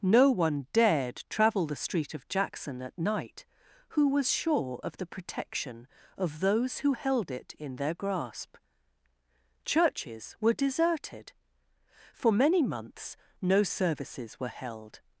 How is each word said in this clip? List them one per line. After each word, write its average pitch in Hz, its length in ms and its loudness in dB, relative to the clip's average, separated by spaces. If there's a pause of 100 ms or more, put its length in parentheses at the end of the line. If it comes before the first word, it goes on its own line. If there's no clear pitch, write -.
No 240 300 6
one 160 420 0
dared 160 560 2
travel - 380 2
the 143 80 -2
street - 380 -2
of - 140 -10
Jackson 143 540 -4
at - 160 -10
night 175 480 -4 (440)
who 294 180 2
was 277 240 2
sure 151 520 -2
of - 140 -6
the 175 80 -4
protection - 800 -10 (320)
of 156 220 -4
those 214 400 0
who 285 140 2
held 262 360 -2
it - 280 -8
in 139 180 -8
their 143 180 -2
grasp. 170 640 -6 (1080)
Churches - 760 -2
were 226 140 4
deserted; 277 800 -2 (800)
for - 180 2
many 302 300 4
months - 560 -4 (240)
no 190 220 4
services 147 760 -2
were 127 80 -4
held. 113 540 -10 (180)